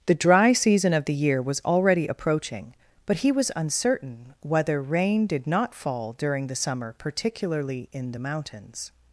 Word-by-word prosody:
The 175 - +5
dry 185 +9 +7
season 205 -7 +4
of 155 -3 +1
the 150 - -2
year 145 -2 +1
was 140 +1 -3
already 180 -2 +3
approaching, 145 -10 -4 0.3
but 205 - 0
he 275 +2 +3
was 270 -2 0
uncertain 140 - -2
whether 155 -1 0
rain 185 +9 +1
did 150 -9 -4
not 185 +10 -1
fall 120 -6 -6
during 140 -1 -3
the 130 - -8
summer 125 -4 -4
particularly 150 - -5
in 130 -3 -8
the 120 - -11
mountains. 130 - -9
150 Hz, 165 wpm, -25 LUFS, 130-185 Hz, 0.3 s, dry